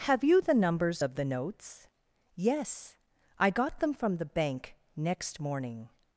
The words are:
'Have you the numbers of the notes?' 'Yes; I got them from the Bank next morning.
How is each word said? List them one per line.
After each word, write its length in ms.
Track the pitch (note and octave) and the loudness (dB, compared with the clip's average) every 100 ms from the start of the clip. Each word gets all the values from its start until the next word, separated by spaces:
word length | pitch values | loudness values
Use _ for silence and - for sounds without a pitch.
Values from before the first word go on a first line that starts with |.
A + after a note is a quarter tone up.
'Have 180 | - C4+ | 2 2
you 180 | C#4+ F#4 | 6 6
the 140 | F#4 | 6
numbers 480 | C4 F3+ E3+ E3+ E3+ | 4 4 2 0 0
of 160 | C#3 B2+ | -4 -2
the 80 | |
notes?' 640 | C#3+ B2+ D3 - - - - _ _ _ _ | -2 -2 -4 -8 -20 -20 -20 _ _ _ _
'Yes; 640 | - G3+ D4+ B3+ - - _ _ _ _ _ | -2 0 0 -4 -12 -16 _ _ _ _ _
I 100 | G3 | 0
got 300 | G3 C4 - | 2 -2 -2
them 160 | D#4 | -4
from 220 | C#4 A3+ E3+ | -2 -2 -2
the 120 | D#3+ | -4
Bank 460 | E3+ D3+ C3 - - _ | -2 -2 -4 -12 -20 _
next 440 | - D#3+ F3+ - - | -6 -4 -4 -8 -8
morning. 500 | D3 C#3 B2 A2+ A2 _ _ | -6 -6 -6 -10 -16 _ _